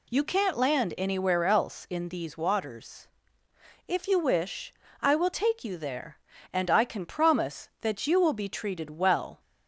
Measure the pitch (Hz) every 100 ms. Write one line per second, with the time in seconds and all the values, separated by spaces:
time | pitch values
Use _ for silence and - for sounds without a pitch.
0 | _ 247 294 381 403 - 262 302 202 -
1 | 190 190 185 175 170 208 - - - 175
2 | 175 180 165 - 165 202 147 117 - -
3 | - _ _ _ _ _ - - - 359
4 | - 370 311 175 185 - - _ - -
5 | 277 302 359 - 453 453 220 175 147 123
6 | 143 - _ - - 185 175 170 247 214
7 | 170 - 320 262 139 - - _ 220 214
8 | 277 359 339 214 202 - 214 175 160 156
9 | 185 151 69 - _ _